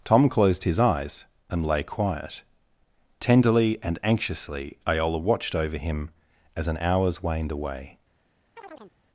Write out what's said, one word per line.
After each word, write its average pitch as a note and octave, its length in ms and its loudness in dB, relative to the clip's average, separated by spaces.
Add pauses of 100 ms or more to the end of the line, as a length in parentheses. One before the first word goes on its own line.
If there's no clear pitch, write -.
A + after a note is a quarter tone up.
Tom B2+ 260 6
closed G2 340 4
his F2 160 0
eyes D#2 460 0 (240)
and E2+ 160 -2
lay D2+ 180 0
quiet. D#2 600 -6 (760)
Tenderly A#2 640 4
and E2+ 200 -4
anxiously E2 720 -4 (100)
Iola D#2+ 320 0
watched F#2+ 340 -2
over D#2 240 -2
him D2+ 320 -4 (460)
as E2 120 -4
an D#2+ 100 -2
hours F2+ 440 0
waned D#2+ 300 -4
away. C#2 480 -10 (1160)